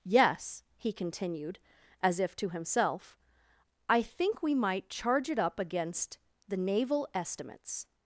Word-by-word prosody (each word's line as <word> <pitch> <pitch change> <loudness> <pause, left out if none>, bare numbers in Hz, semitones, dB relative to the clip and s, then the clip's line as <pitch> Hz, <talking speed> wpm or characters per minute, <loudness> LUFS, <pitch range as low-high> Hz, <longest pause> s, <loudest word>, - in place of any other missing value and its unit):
Yes," 240 +8 +5
he 225 - -2
continued, 175 -3 -5 0.4
as 185 0 +4
if 185 -2 0
to 205 - -2
himself, 170 +7 0 0.7
"I 230 +1 +7
think 355 - -1
we 305 -3 +2
might 195 -7 +1
charge 260 +5 +1
it 315 - -1
up 165 +4 +1
against 175 -2 -2 0.3
the 200 -1 -3
Naval 235 +10 +1
Estimates. 180 -3 -5
195 Hz, 135 wpm, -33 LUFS, 180-245 Hz, 0.7 s, I